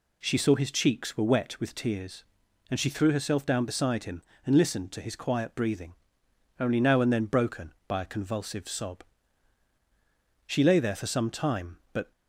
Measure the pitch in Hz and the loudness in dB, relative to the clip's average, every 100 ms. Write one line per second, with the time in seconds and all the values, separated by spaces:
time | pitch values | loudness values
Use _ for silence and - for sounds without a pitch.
0 | _ _ - 131 - 135 135 - 151 113 | _ _ -2 0 4 4 2 2 0 0
1 | - - 110 123 - - 110 - 123 101 | -6 -2 2 2 0 -10 -8 -4 -4 -4
2 | 92 - _ _ _ _ _ 131 135 - | -8 -14 _ _ _ _ _ -4 -2 2
3 | 151 147 - 147 143 127 120 - 135 113 | 2 2 0 -2 0 0 0 0 0 -2
4 | - 85 _ _ - 143 175 107 92 - | -6 -12 _ _ 4 4 4 0 -8 -10
5 | 113 - - 120 113 - 113 101 85 87 | -10 -8 -4 -2 -4 -4 -2 -4 -10 -18
6 | _ _ _ _ _ _ 123 120 131 131 | _ _ _ _ _ _ 0 4 4 6
7 | 123 117 107 127 117 - 82 _ _ 98 | 4 2 2 2 2 -4 -14 _ _ -6
8 | 92 110 98 107 - 104 - - 98 90 | -4 -8 -4 -6 -6 -10 -8 -8 -8 -10
9 | - _ _ _ _ _ _ _ _ _ | -20 _ _ _ _ _ _ _ _ _
10 | _ _ _ _ _ - 143 185 113 98 | _ _ _ _ _ 2 4 4 2 -4
11 | 117 131 113 - 156 107 87 87 _ 113 | -4 -2 -2 -2 -4 -4 -6 -16 _ -8
12 | - _ | -8 _